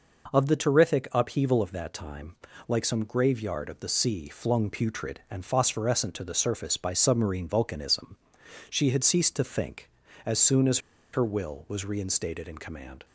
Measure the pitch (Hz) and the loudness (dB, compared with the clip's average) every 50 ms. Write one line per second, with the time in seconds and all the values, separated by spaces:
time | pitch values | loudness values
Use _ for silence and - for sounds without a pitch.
0 | _ _ _ _ _ - - 139 139 139 156 139 - 156 135 151 165 - 156 135 | _ _ _ _ _ 2 2 2 4 4 2 2 4 4 6 6 6 6 4 0
1 | - - - 120 120 - - 147 139 127 127 117 101 87 92 87 82 80 - - | 0 0 0 0 0 2 2 0 4 4 4 4 2 0 -4 -8 -8 -8 -10 -10
2 | 82 76 73 71 73 78 - _ - - - - - - 120 113 - - 120 113 | -10 -10 -10 -10 -12 -14 -16 _ -20 -20 -20 -18 -4 -2 -2 0 0 0 -2 -2
3 | 107 104 - 127 127 135 131 110 107 98 85 73 73 - 78 - - - - - | -2 -2 0 2 4 4 2 0 -2 -4 -4 -4 -6 -8 -10 -10 -6 -4 -2 0
4 | - 127 107 87 73 73 - - - 117 120 117 107 101 - - 120 110 - - | 0 0 -2 -2 -8 -12 -16 -6 0 2 2 2 2 0 -2 -2 -2 -2 -2 -4
5 | - 65 - - - _ - 92 90 - 127 131 123 - - 113 107 120 120 - | -8 -8 -10 -12 -14 _ -10 -10 -6 0 2 2 2 2 0 0 0 0 0 0
6 | - 95 - - 95 85 85 - - 123 113 - - 78 - - - 90 90 - | -2 -4 -6 -8 -10 -4 -4 -2 0 0 -2 -4 -2 -4 -4 -2 -2 -4 0 2
7 | - 135 127 117 113 101 95 92 90 80 104 110 113 - - 76 73 67 - - | 4 4 4 4 2 2 0 -2 -2 0 0 0 0 0 -4 -8 -2 -2 -2 -2
8 | - - - _ _ _ _ _ - - - - - - - - 151 135 120 139 | -2 -18 -20 _ _ _ _ _ -20 -20 -20 -20 -16 -8 -2 0 2 2 2 4
9 | 135 - - 175 165 - - - 123 - - - 87 62 - - - _ _ _ | 2 4 2 4 2 2 0 0 -2 -2 -2 -4 -4 -4 -8 -16 -20 _ _ _
10 | _ _ - - - 117 113 - - - 135 131 131 131 123 - - _ _ _ | _ _ -20 -8 -4 -2 2 2 4 4 6 6 4 4 2 0 -2 _ _ _
11 | _ _ - 135 123 107 101 104 92 78 71 69 - _ 101 98 92 98 104 104 | _ _ -2 -2 0 0 0 -2 -4 -4 -8 -12 -8 _ -6 -6 -4 -4 -4 -4
12 | 98 92 - - - 85 82 - 80 - 80 76 - - 82 73 67 64 65 65 | -4 -2 -4 -2 -2 -4 -6 -6 -10 -12 -12 -12 -12 -12 -12 -12 -12 -14 -16 -18
13 | - _ | -18 _